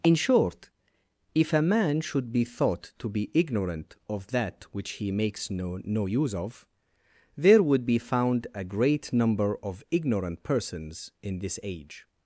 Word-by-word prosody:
In 165 0 +7
short, 240 +10 +2 0.6
if 160 +1 +3
a 155 - +5
man 165 -3 +3
should 135 -6 -3
be 120 0 +3
thought 120 0 -2
to - - -6
be 105 -1 -3
ignorant 100 - -1
of 100 -2 -6
that 120 -5 -3
which 100 -1 -6
he 100 -2 -4
makes 105 +1 -2
no 90 -1 -5
no 105 -1 -1
use 130 +8 0
of, 110 +5 -7 0.7
there 210 +4 +9
would 140 -8 +3
be 120 -1 +3
found 125 0 0
a 100 - -5
great 125 +12 0
number 105 -4 +2
of 100 -1 -8
ignorant 100 - -1
persons 80 +1 -4
in 100 -3 -6
this 95 -1 -5
age. 85 -7 -11
110 Hz, 160 wpm, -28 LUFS, 100-140 Hz, 0.7 s, there